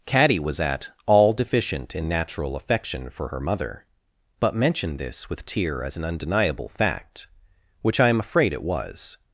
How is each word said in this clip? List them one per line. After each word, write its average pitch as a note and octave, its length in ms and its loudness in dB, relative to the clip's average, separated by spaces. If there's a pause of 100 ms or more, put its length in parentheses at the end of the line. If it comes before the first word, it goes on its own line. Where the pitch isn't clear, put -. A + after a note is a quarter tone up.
Caddy C3+ 340 4
was D2 200 -2
at C#2+ 320 -2 (140)
all G#2 280 8
deficient A2 600 -2
in D#2+ 120 -4
natural E2 480 -4
affection C#2 540 -4
for B1+ 200 -8
her C2+ 100 -6
mother, C#2 460 -4 (540)
but A2 160 0
mentioned A2 440 -2
this C2 320 -6
with - 160 -8
tear D2+ 380 -2
as C#2 120 -4
an D#2+ 80 -6
undeniable E2 640 -2
fact, - 600 -4 (540)
which A2 180 2
I B2 80 6
am A#2 120 4
afraid A2 320 2
it C2 100 -6
was. C2+ 560 -2 (160)